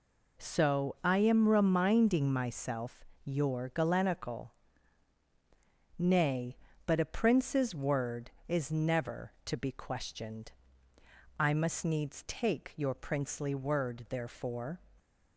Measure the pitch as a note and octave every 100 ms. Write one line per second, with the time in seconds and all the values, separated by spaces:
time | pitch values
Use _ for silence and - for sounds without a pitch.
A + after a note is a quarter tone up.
0 | _ _ _ - - - D3+ C#3 C#3 -
1 | F3+ F#3+ G#3+ A3+ G#3+ G#3+ G3 F#3 F#3 A3+
2 | A3 E3+ C#3 C3 B2 - - A2+ B2 -
3 | - - - C#3 C#3+ B2+ B2+ - D#3+ F3+
4 | F#3+ E3+ - A2+ A2+ _ _ _ _ _
5 | _ _ _ _ _ _ _ _ _ -
6 | F3 F#3 D3+ B2+ B2 - - - - D#3+
7 | D#3 - A3+ B3+ - C#4 B3 D3+ C#3 C#3
8 | B2 A#2+ A#2+ - - F3 C#3 D#3 D#3 E3
9 | B2 A#2 A2+ _ - - C3+ - - B2+
10 | - - A2 A2 A2 - _ - _ _
11 | - - - - D3 D3+ D#3+ - E3 D#3
12 | D3 - - - A3+ C#3+ - - C#3 B2+
13 | - D3 C#3+ - C#3+ C#3 C3+ D3 B2+ A#2+
14 | A#2 B2+ A#2+ - B2+ A#2+ B2 F3 - -
15 | _ _ _